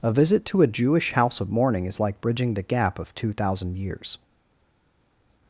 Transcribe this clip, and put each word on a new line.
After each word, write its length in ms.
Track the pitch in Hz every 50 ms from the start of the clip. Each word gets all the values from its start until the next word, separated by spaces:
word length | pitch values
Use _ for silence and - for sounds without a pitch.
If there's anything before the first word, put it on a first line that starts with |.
| -
A 80 | 117
visit 340 | 110 135 151 160 208 214 -
to 160 | - - 190
a 60 | 165
Jewish 460 | 120 104 - 120 131 156 170 - - -
house 260 | 135 120 123 - -
of 100 | 98 95
mourning 360 | 104 117 127 131 113 92 92
is 140 | 92 - -
like 220 | 107 101 98 -
bridging 340 | - 117 117 117 123 123 107
the 80 | 101 92
gap 340 | - 123 123 110 92 -
of 160 | - 82 - _
two 200 | - - 110 101
thousand 440 | - 104 98 95 92 92 90 90
years. 400 | 95 98 92 - - - - - - _ _ _ _ _ _ _ _ _ _ _ _ _ _ _ _ _ _ _ _ _ _ _ _ _